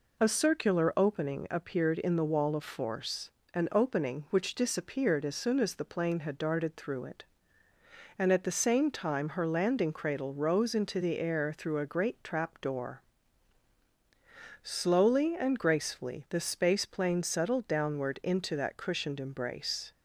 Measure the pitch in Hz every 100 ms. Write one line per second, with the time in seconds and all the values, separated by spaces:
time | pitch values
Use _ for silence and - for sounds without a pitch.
0 | _ _ 220 - 311 320 220 175 160 -
1 | 196 - 143 139 - 165 - 175 160 160
2 | - 170 156 156 147 151 - - 117 117
3 | - - - _ _ 175 170 208 254 190
4 | 135 135 151 190 - - 247 - - -
5 | 262 151 147 - 240 277 208 - 156 -
6 | 170 170 156 139 156 165 160 - - 135
7 | 139 - - _ _ _ _ _ _ -
8 | - - 185 185 185 - 240 247 302 -
9 | 165 143 151 185 165 165 202 269 165 156
10 | 156 139 139 139 156 185 226 226 202 190
11 | 175 - 165 160 151 151 165 151 147 165
12 | 214 - - 160 160 _ 135 131 123 127
13 | _ _ _ _ _ _ _ _ _ _
14 | _ _ _ - - - - - 180 175
15 | 214 262 311 339 262 262 165 156 - -
16 | 127 135 - 170 - - 175 196 - -
17 | 180 175 170 170 175 254 - 151 151 147
18 | 135 135 - 185 180 151 131 - - 170
19 | 156 139 131 135 123 147 - - - _